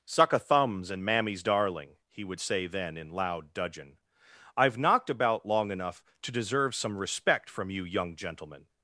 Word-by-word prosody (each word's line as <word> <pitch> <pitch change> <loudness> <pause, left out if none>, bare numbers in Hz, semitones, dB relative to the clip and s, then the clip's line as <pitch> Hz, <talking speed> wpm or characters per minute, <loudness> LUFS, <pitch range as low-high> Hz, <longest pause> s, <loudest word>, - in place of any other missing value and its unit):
"Suck 160 0 +5
a - - +5
thumbs 110 -11 +2
and 95 0 -6
mammy's 110 -4 +1
darling!" 95 -7 0
he 105 - -11
would 95 -1 -8
say 90 - -1
then 85 -3 -5
in 80 -1 -12
loud 85 -4 -4
dudgeon. 80 -5 -7 0.6
"I've 130 -2 +5
knocked 250 - +4
about 110 -2 +1
long 105 -1 +1
enough 90 -2 -7 0.2
to - - -6
deserve 125 +2 0
some 105 -3 -3
respect 95 -1 +1
from 95 - -7
you 95 -1 -5
young 90 -2 -3
gentlemen!" - - -11
95 Hz, 175 wpm, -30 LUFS, 90-110 Hz, 0.6 s, Suck